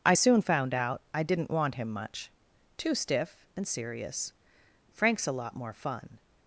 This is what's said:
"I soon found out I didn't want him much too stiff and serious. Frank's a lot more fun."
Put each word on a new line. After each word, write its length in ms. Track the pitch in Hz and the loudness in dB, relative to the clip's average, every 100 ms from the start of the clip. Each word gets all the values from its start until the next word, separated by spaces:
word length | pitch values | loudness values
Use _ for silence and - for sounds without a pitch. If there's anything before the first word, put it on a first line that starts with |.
"I 100 | - | 6
soon 280 | 180 247 240 | 6 6 6
found 320 | - 156 131 | 4 2 2
out 280 | 131 123 135 _ | 0 -2 -4 _
I 100 | 151 | -4
didn't 260 | 156 175 156 | 0 0 0
want 240 | 160 147 | 0 0
him 160 | 127 113 | -2 -6
much 420 | 104 - - - _ _ _ _ - | -6 -8 -12 -16 _ _ _ _ -6
too 160 | 320 | -2
stiff 540 | 277 - 131 165 - _ - | -2 0 -2 -2 -10 _ -8
and 100 | 196 | -6
serious. 680 | - 117 117 104 - - _ _ _ _ _ _ | -6 -6 -6 -8 -6 -8 _ _ _ _ _ _
Frank's 360 | - 220 226 - | 0 2 2 -2
a 40 | |
lot 240 | 131 117 - | -4 -6 -8
more 180 | 117 | -10
fun." 460 | - 147 123 - 110 _ _ | -6 -6 -6 -10 -20 _ _